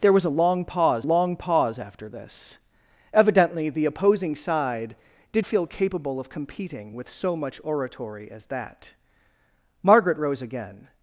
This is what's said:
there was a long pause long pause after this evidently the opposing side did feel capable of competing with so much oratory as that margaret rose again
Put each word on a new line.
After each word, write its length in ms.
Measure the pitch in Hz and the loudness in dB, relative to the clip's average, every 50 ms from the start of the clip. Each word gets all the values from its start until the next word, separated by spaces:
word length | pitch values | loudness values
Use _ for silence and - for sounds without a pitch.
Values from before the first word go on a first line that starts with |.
there 120 | - 202 196 | 6 6 6
was 120 | 196 175 | 6 4
a 40 | 170 | 2
long 360 | 139 160 170 175 185 180 175 | 2 2 4 4 2 0 -4
pause 420 | - - 180 170 151 127 117 | -4 0 2 2 2 2 2
long 360 | 120 147 165 170 180 180 175 | 0 2 2 2 2 0 -4
pause 420 | 175 - 180 170 160 135 117 113 123 | -6 -4 0 2 2 2 0 -2 -6
after 300 | 107 104 - - 110 107 | -12 -12 -12 -16 -16 -14
this 500 | 110 110 104 101 - - - - - _ _ _ _ _ _ _ _ _ _ _ - | -14 -14 -16 -16 -18 -18 -18 -18 -20 _ _ _ _ _ _ _ _ _ _ _ 4
evidently 540 | 220 214 208 170 190 175 165 170 165 156 151 | 4 6 6 6 4 4 4 0 -4 -4 -2
the 160 | 131 156 151 | -2 0 0
opposing 500 | 147 147 - 196 202 214 190 185 165 147 | 0 0 2 4 4 4 4 0 -6 -6
side 600 | - - 185 165 156 143 131 120 113 113 110 113 _ _ _ _ _ _ _ | -6 -4 -2 -2 0 0 -2 -4 -4 -6 -10 -12 _ _ _ _ _ _ _
did 160 | - 220 202 | -2 -2 -2
feel 220 | - 226 196 170 | 2 0 0 0
capable 540 | 160 - - 190 190 185 175 143 139 135 131 | -2 -2 -2 -2 0 0 -4 -6 -6 -6 -6
of 100 | 127 - | -8 -8
competing 680 | - 165 143 - - - 196 170 147 113 104 107 107 | -8 -10 -10 -8 -8 -10 -10 -8 -10 -12 -12 -12 -12
with 160 | 123 123 - | -14 -12 -12
so 260 | - - - 185 175 | -10 -4 -2 -2 -2
much 240 | 160 147 135 - - - | -2 -4 -6 -8 -8 -6
oratory 640 | 156 151 147 131 123 - - 123 107 107 104 107 110 | -4 -2 -2 -2 -4 -6 -10 -10 -10 -10 -12 -14 -14
as 160 | 107 110 - | -16 -18 -12
that 460 | _ 135 127 110 - - _ - - _ _ _ _ _ _ _ _ _ _ _ _ _ _ _ _ _ _ | _ -8 -8 -8 -10 -14 _ -20 -20 _ _ _ _ _ _ _ _ _ _ _ _ _ _ _ _ _ _
margaret 360 | - 190 208 233 180 180 156 151 | 6 8 8 8 8 4 0 0
rose 240 | 151 143 139 120 | 0 -2 -2 -4
again 460 | 127 113 127 123 107 95 98 101 123 _ _ _ | -6 -10 -8 -10 -10 -10 -14 -18 -20 _ _ _